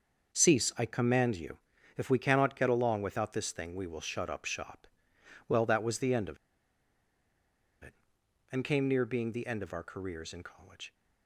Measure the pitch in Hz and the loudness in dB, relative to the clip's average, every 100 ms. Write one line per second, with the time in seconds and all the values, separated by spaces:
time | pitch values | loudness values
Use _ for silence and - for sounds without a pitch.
0 | _ _ _ - - 131 - - 117 - | _ _ _ 4 6 6 4 -2 -4 0
1 | 120 127 123 92 76 - _ _ - - | 2 4 2 0 -8 -14 _ _ -14 -10
2 | - 127 - 135 135 - 127 120 120 107 | 0 2 4 4 4 2 2 4 2 2
3 | 98 113 107 110 - - 85 90 90 78 | -2 -2 -4 -4 -6 -8 -8 -6 -6 -8
4 | - - 87 73 - - - - - _ | -6 -6 -6 -6 -6 -8 -10 -14 -20 _
5 | _ _ - - - 120 117 110 113 110 | _ _ -20 -20 0 0 2 2 0 -2
6 | 131 123 90 76 _ _ _ _ _ _ | 0 0 -2 -10 _ _ _ _ _ _
7 | _ _ _ _ _ _ _ _ - _ | _ _ _ _ _ _ _ _ -20 _
8 | _ _ _ _ _ 131 127 143 135 131 | _ _ _ _ _ -6 0 0 2 2
9 | 117 123 117 117 120 110 90 87 - 98 | 0 -2 -2 -4 -6 -6 -6 -8 -8 -8
10 | 95 82 80 85 - - 95 - - _ | -8 -8 -10 -12 -14 -18 -20 -18 -18 _
11 | _ _ | _ _